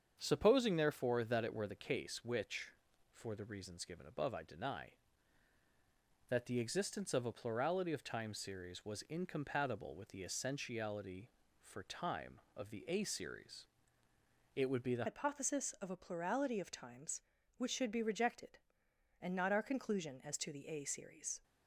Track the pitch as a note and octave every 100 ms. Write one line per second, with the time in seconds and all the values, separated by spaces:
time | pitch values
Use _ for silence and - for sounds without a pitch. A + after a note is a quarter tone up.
0 | _ _ - D3 G3+ C4+ A#3 E3 D3+ -
1 | B2+ A#2+ A2+ A#2 A2 A2 G#2 G2 - A#2
2 | C#2+ - A#2 A#2+ - - - - _ _
3 | _ - A#2+ G#2 G#2 G2+ F#2 F2 - E2+
4 | C#2 - D3 F#2 D#2+ D#2+ C3 G2 B1 -
5 | _ _ _ _ _ _ _ _ _ _
6 | _ _ - B2 - A#2+ A#2 F3 G3+ -
7 | F#3+ C3+ A#2+ - A#2+ A2+ D3 F#3 F3 C#3+
8 | - A#2+ A2 G#2 - F#2+ F2+ F2+ G#2 G#2
9 | - E3 F3+ E3 C#3 D3 C#3 G2+ - D#2
10 | G#2 G2 F2 - C3 C#3 - A2+ G#2+ G#2
11 | G2 F#2 A#2+ _ _ _ - - - -
12 | F3 G2 B1+ - _ - G#2 G#2+ - F#3+
13 | G3+ - D2+ A1 - - - _ _ _
14 | _ _ _ _ _ - C3 C3 B2+ A#2+
15 | A2+ - D4 C#4+ C4 C#4+ - - F#3 F#3
16 | - E3+ F3 B3 C#4 A3 E3 - B2 A#2+
17 | D#3 - _ _ _ _ B3+ - B3+ A#3
18 | A3 G#3 A#3+ - - - _ _ _ _
19 | _ _ F3 F#3 F#3 G3+ G#3+ C4+ - G3+
20 | D#3 C3 D3 - - C#3+ C#3+ D#3 C#3 -
21 | - D#4 - - _ _